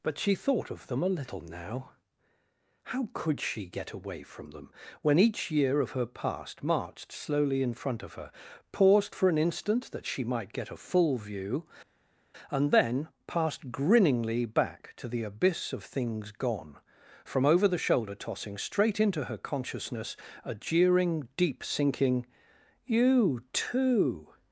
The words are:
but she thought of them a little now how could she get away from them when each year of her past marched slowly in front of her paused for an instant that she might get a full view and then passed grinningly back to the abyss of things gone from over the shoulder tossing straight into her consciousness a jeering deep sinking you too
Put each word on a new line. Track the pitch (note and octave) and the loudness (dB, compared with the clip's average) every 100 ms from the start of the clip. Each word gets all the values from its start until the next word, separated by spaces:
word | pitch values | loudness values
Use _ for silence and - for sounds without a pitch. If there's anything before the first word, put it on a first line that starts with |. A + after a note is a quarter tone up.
but | - D3 | -4 0
she | - | 0
thought | - - A3+ - | 2 2 0 -2
of | F2+ - | -10 -4
them | B2 | -2
a | F3+ | 0
little | F3+ C3 F#2 | -2 -4 -8
now | E2 F2 F2 B2 - _ _ _ _ _ _ _ _ _ | -8 -10 -6 -8 -8 _ _ _ _ _ _ _ _ _
how | - B3+ B3+ | -8 -6 -6
could | - D#3+ C#3+ | -4 -2 -2
she | - - F#2 | -4 -6 -8
get | G2 - | -8 -8
away | G2+ G2 E2+ | -8 -8 -8
from | C#2 - D2+ | -10 -14 -12
them | D#2 C#2 - - - | -12 -16 -18 -20 -2
when | D3+ D3 | 2 6
each | A3+ - - | 4 2 -2
year | D3+ C3 D3 | 2 2 2
of | B2 | 0
her | C3 A#2+ | -2 -4
past | - C3 D#2 D2+ - | -2 -4 -4 -10 -8
marched | D3 D#3 F2 - - | 0 0 -2 -12 -16
slowly | - - D3 D3 C3+ | -12 -4 0 0 0
in | B2+ | -2
front | A#2 C#3 A#2 | -2 -4 -4
of | - | -6
her | - D2+ - - - _ | -10 -12 -14 -20 -20 _
paused | - F#3+ G#3 G3+ | 4 6 6 2
for | - F#3 | 0 2
an | D#3 | 4
instant | E3 - - A#3 - | 2 0 -2 -2 -2
that | A2+ | -10
she | - - | -6 -4
might | A#2 B2 A2 | -2 -2 -4
get | - G#2+ | -8 -8
a | E2+ | -10
full | - F3+ E3 B2+ | 0 2 2 0
view | G#2 G2+ G2 C3+ - - - _ _ _ _ - - | -4 -6 -2 -4 -6 -20 -20 _ _ _ _ -20 -4
and | C#3 D3 | 0 4
then | A3+ B2 B2+ D#3+ _ - | 4 2 -2 -6 _ -6
passed | E3+ D#3+ - C3 | -2 -2 -4 -10
grinningly | A#2+ C#3+ A#3 F3 A#2+ A2+ A#2 | -4 4 6 6 4 0 -2
back | A#2 D3+ G#2+ E2+ - - | 0 0 0 -4 -20 -12
to | A#2 | -6
the | A#2+ | -4
abyss | G#2+ G#2+ F#3 E3+ - | -4 0 0 0 -6
of | A2+ | -8
things | - C#3+ A#2+ A2 G#2 | -4 -2 -2 -4 -8
gone | - B2+ G2 D2+ C#2+ _ _ - - | -4 -2 -2 -8 -18 _ _ -20 -20
from | - C3 C#3 | -4 2 4
over | F3 G3 | 6 4
the | E3+ | 0
shoulder | - C#3+ G#2 | 0 0 0
tossing | G2+ - G2 G#2+ G2+ | -8 -8 -8 -8 -8
straight | - - A3 G3+ | -4 2 2 4
into | G#3+ E3 | 0 0
her | B2 G#2+ | -4 -6
consciousness | - C#3+ B2 A2+ - A#2 G#2+ - - - | -4 -4 -4 -8 -6 -6 -6 -12 -18 -12
a | - | -10
jeering | G#2+ - E3 F3+ F3+ F3+ D#3+ C3+ - | -8 0 4 6 4 2 0 -4 0
deep | F3+ B2+ | 0 0
sinking | - - C#3+ C3+ C3+ B2+ A#2+ _ _ _ _ _ | -8 0 0 4 2 2 -2 _ _ _ _ _
you | - A3+ B3+ C4 G3+ A#2+ - | -2 2 4 4 4 0 -4
too | - - B3 C4 A#3+ D3 E2+ D#2 _ _ | -8 -2 0 2 4 2 0 -10 _ _